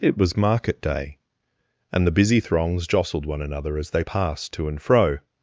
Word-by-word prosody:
It - - +3
was 95 -3 +2
market 105 +3 +1
day, 70 -1 -4 0.7
and 90 -1 +2
the - - +4
busy 100 +7 +5
throngs 85 -3 -1
jostled 75 - 0
one 75 -1 -5
another 75 +1 -6
as 75 - -6
they - - +1
passed - - -3
to 80 -2 -4
and 75 0 -7
fro. 70 -1 +4
80 Hz, 190 wpm, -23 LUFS, 75-95 Hz, 0.7 s, busy